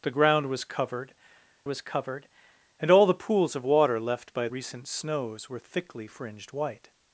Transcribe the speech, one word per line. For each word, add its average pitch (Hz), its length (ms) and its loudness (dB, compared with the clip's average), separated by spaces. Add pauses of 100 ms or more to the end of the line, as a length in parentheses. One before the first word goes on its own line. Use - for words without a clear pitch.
The 143 80 -4
ground 151 360 4
was 131 160 -6
covered 131 500 -6 (520)
was 139 140 -8
covered, 135 480 -8 (520)
and 160 100 -2
all 196 160 10
the 185 80 4
pools 190 420 0
of 127 80 -6
water 135 360 4
left 120 340 -6
by 120 140 -4
recent 127 400 -10
snows 131 640 -8
were 123 100 -10
thickly 123 480 -8
fringed 107 460 -14
white. 139 380 -8 (240)